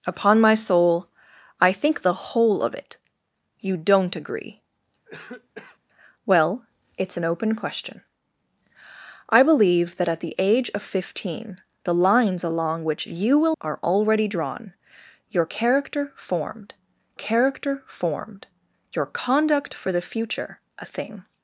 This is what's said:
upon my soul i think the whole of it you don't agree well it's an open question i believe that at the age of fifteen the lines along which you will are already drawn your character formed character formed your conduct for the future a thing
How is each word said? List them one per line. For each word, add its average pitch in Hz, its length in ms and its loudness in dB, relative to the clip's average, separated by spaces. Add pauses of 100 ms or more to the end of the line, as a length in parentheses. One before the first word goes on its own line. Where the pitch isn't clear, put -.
upon 208 340 4
my 220 140 6
soul 175 540 2 (500)
i 185 120 6
think 311 300 -2
the - 300 -2
whole 226 320 2
of - 100 -2
it - 240 -16 (600)
you 190 180 -2
don't 185 380 2
agree - 460 -10 (1700)
well 180 380 4 (340)
it's 185 180 -4
an 175 80 -4
open 175 300 -2
question - 480 -10 (1300)
i 233 100 6
believe 185 560 4
that 170 120 -2
at 165 120 -4
the - 160 -8
age 214 380 2
of 202 80 -6
fifteen - 760 -6 (280)
the 175 100 0
lines 185 480 4
along 165 420 -2
which 156 220 -4
you 214 320 0
will 320 220 2
are 151 220 -6
already 214 440 0
drawn 165 460 -6 (560)
your 170 160 0
character 277 720 -2
formed - 580 -8 (400)
character 269 720 -2
formed - 600 -6 (480)
your 143 120 -2
conduct 285 680 -2
for - 160 -6
the 175 120 0
future - 580 -8 (180)
a 165 80 -14
thing 180 420 -10 (200)